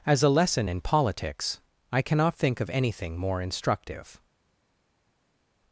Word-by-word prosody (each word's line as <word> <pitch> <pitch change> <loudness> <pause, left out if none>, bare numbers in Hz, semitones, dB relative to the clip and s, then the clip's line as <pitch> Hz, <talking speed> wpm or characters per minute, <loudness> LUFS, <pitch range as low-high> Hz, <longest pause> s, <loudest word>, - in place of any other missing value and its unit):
As 145 -1 +4
a 145 - +8
lesson 160 - +3
in 90 0 -4
politics 140 - -1 0.3
I 130 +2 +3
cannot 155 +3 +2
think 145 -8 -1
of - - -3
anything 110 -10 -2
more 95 0 -3
instructive." 90 0 -4
130 Hz, 125 wpm, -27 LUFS, 95-150 Hz, 0.3 s, a